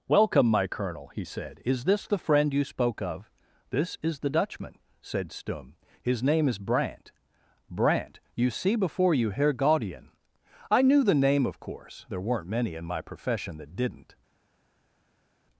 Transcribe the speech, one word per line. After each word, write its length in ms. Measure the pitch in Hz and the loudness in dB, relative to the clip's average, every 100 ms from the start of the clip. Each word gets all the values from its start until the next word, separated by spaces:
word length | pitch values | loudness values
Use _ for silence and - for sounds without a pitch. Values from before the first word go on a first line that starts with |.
| - | 4
"Welcome, 400 | 156 220 151 120 | 4 6 4 4
my 180 | 110 | 2
Colonel," 440 | 95 - 98 82 71 | 0 -4 -6 -6 -10
he 140 | - | -8
said. 380 | 90 - 76 - | -8 -8 -8 -6
"Is 200 | - 127 | -4 -2
this 240 | 139 202 - | 0 -2 -2
the 100 | 196 | -4
friend 340 | - 147 151 | 2 2 4
you 120 | 139 | 0
spoke 400 | 143 - 120 - | -2 -2 -2 0
of?" 260 | 92 85 104 _ _ _ _ | -6 -6 -12 _ _ _ _
"This 300 | 117 175 - | -4 -4 -4
is 200 | 160 151 | -6 -4
the 100 | 143 | -2
Dutchman," 480 | 151 202 - 67 - _ _ | -2 -2 -6 -14 -14 _ _
said 300 | - 104 85 | -6 -6 -6
Stumm. 460 | - - 80 67 - _ _ | -8 -8 -8 -10 -20 _ _
"His 220 | 123 120 | -2 0
name 240 | 127 160 147 | 2 2 2
is 100 | 101 | -2
Brandt. 540 | 101 127 120 - - _ _ _ _ _ _ | -2 0 -2 -8 -20 _ _ _ _ _ _
Brandt, 520 | 90 123 165 69 - _ - | 0 2 2 -2 -16 _ -2
you 120 | 123 | -2
see 280 | - 190 226 | 0 -2 0
before 360 | 185 - 185 | -2 0 2
you 180 | 147 113 | 2 0
Herr 220 | 98 147 | 0 0
Gaudian." 580 | 127 139 156 104 67 71 _ _ _ _ - - | 2 2 2 -2 -8 -16 _ _ _ _ -20 0
I 120 | 226 | 4
knew 200 | 262 285 | 6 6
the 120 | 220 | 6
name, 300 | 151 135 143 | 4 4 4
of 140 | 117 - | 2 -2
course; 480 | - 69 - - - | -10 -10 -14 -20 -8
there 100 | 92 | -4
weren't 280 | 101 117 85 | -2 -4 -2
many 260 | 113 113 | -2 -2
in 100 | 80 | -4
my 160 | 82 85 | -4 -6
profession 560 | - 80 - 113 - 80 | -6 -8 -4 -4 -4 -10
that 180 | 73 | -10
didn't. 420 | 92 123 - - - _ _ _ _ _ _ _ _ _ _ _ _ _ | -2 -4 -4 -20 -20 _ _ _ _ _ _ _ _ _ _ _ _ _